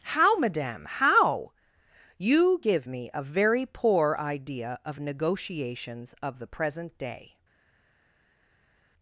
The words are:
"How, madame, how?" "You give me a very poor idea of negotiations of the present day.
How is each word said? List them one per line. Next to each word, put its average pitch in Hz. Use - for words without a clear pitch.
"How, 359
madame, 147
how?" 269
"You 320
give 165
me 127
a 143
very 208
poor 175
idea 135
of 143
negotiations 143
of 135
the 117
present 165
day. -